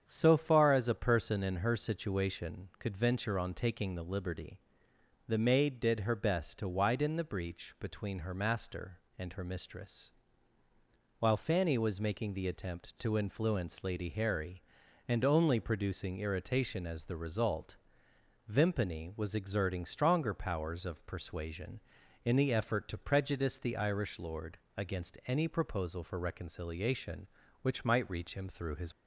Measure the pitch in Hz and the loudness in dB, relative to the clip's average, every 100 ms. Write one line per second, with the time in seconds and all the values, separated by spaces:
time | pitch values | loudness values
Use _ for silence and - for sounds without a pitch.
0 | _ - 160 160 - 156 151 135 117 107 | _ 4 6 6 6 6 8 6 4 0
1 | 123 117 - 104 95 90 110 117 - 104 | 4 4 4 0 0 0 0 0 0 -2
2 | 104 95 98 - 82 90 92 - 117 98 | 0 0 0 -2 -6 -8 -12 -6 -6 0
3 | 120 123 - 98 90 90 120 - 98 87 | 2 2 0 0 0 0 -2 0 -4 -4
4 | 82 98 92 80 82 98 _ _ _ _ | -2 -2 -2 -4 -8 -14 _ _ _ _
5 | _ _ - 110 117 131 147 123 113 113 | _ _ -2 2 4 4 4 2 0 2
6 | 101 110 110 87 - - 98 90 101 127 | 0 0 2 0 -2 -6 -2 2 2 2
7 | 147 160 160 98 85 - - - 95 - | 0 -2 -4 -4 -4 -8 -14 -10 -10 -6
8 | 104 92 87 92 107 117 - 85 92 87 | -4 -4 -4 -2 0 0 -4 -10 -10 -14
9 | _ - 92 - 90 92 - 92 95 - | _ -8 -8 -6 -4 -6 -6 -10 -10 -12
10 | - _ _ _ _ _ _ _ _ _ | -12 _ _ _ _ _ _ _ _ _
11 | _ _ 113 107 - 170 185 123 110 95 | _ _ 2 4 2 2 4 4 2 0
12 | 107 101 107 98 92 87 92 87 - - | -2 -2 -4 -2 -2 -2 -4 -6 -10 -4
13 | 113 107 101 - 110 101 87 - 95 87 | 0 2 0 0 0 2 -2 -4 -4 -2
14 | 87 90 110 87 80 92 _ - - - | -2 -2 0 0 -4 -10 _ -20 -20 -16
15 | - 120 131 156 165 117 - 107 101 92 | 0 2 6 6 6 4 2 0 0 0
16 | 98 95 104 95 - 131 123 101 85 82 | -4 -2 0 -2 0 0 0 -4 -4 -6
17 | - 82 82 90 113 80 - - _ _ | -6 -6 -4 0 0 0 -6 -20 _ _
18 | _ _ _ _ - 110 170 156 98 78 | _ _ _ _ -2 2 4 2 -2 -2
19 | 82 107 104 104 98 101 95 87 85 - | -8 -4 -2 -2 0 2 2 0 -6 0
20 | 151 175 131 95 98 82 78 85 90 78 | 4 4 2 -2 -2 -2 -2 -4 -6 -8
21 | - 87 - 85 80 80 82 104 - - | -8 -8 -6 -6 -6 -8 -10 -12 -16 -20
22 | - - 117 127 143 110 - 107 - 107 | -20 -6 2 2 4 2 0 -4 -4 -10
23 | - 143 139 135 135 - 120 107 104 101 | 2 2 2 0 0 -2 -4 0 0 0
24 | 101 - 85 80 80 - _ - 98 92 | -4 -4 -6 -6 -8 -14 _ -8 -4 -4
25 | 87 - - 135 160 - 156 101 90 90 | -4 -8 -2 0 0 -2 -2 -2 -2 -4
26 | 82 92 87 - 87 - 85 85 110 131 | -6 -4 -4 -4 -8 -6 -6 -2 -2 -2
27 | - 82 92 _ - _ 131 - 117 123 | -6 -10 -12 _ -20 _ -4 -2 2 2
28 | 104 87 85 98 95 - 82 76 85 - | 2 -4 -4 -6 -8 -6 -6 -4 -6 -8